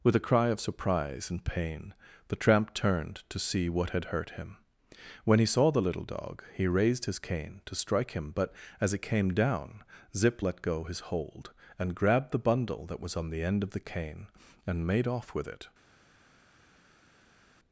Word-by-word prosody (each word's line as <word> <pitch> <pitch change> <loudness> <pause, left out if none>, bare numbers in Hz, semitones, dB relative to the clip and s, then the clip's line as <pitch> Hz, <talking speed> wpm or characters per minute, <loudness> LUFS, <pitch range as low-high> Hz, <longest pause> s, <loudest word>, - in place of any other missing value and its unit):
With 120 -1 +6
a 115 - +2
cry 120 -2 +6
of 110 -2 +1
surprise 75 - -2
and 85 +1 -6
pain, 85 +2 -5 0.4
the - - -1
tramp 110 0 +5
turned 90 -7 0
to - - -7
see 90 -3 +1
what 90 +1 -1
had 90 -2 -1
hurt - - -4
him. - - -12 0.7
When 110 -1 +8
he 110 - +6
saw 125 +7 +6
the 135 -6 +3
little 90 -3 -2
dog, - - -9
he 95 - 0
raised 110 +7 +3
his 95 -3 -3
cane 90 +2 -7
to - - -10
strike - - +1
him, 75 0 -6
but - - -1 0.3
as 100 0 +2
it 100 - -7
came 105 -4 +2
down 90 - 0 0.3
Zip 120 +1 +3
let 90 -2 -2
go 80 -2 -2
his 90 +1 -8
hold - - -6 0.2
and 90 -1 -3
grabbed 120 +8 +4
the 115 - -2
bundle 115 0 +1
that - - -8
was 90 0 -5
on 80 -1 -3
the 80 0 -4
end 100 +3 +1
of 95 - -9
the - - -6
cane 85 +4 -8 0.4
and 85 -2 -2
made 120 +6 +2
off 125 -1 -5
with - - -4
it. - - -13
95 Hz, 190 wpm, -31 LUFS, 85-110 Hz, 0.7 s, When